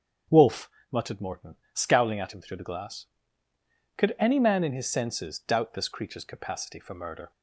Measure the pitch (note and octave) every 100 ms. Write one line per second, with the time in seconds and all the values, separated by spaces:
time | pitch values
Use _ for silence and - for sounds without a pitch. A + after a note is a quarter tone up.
0 | _ _ _ D#3 B2+ - - _ _ A#2+
1 | - A2 F#2+ F2+ F2+ - _ - - C3
2 | A#2 G#2+ F#2+ F#2+ - F#2 - F2 G2+ -
3 | - _ _ _ _ _ _ _ _ -
4 | G3+ - A3 C#4 A#3 G3 D#3+ C3 B2 C#3
5 | A#2 - E2 - - A2+ A2+ - - -
6 | A2 - - - - F#2 - E2+ - F2+
7 | F2 D#2+ E2 _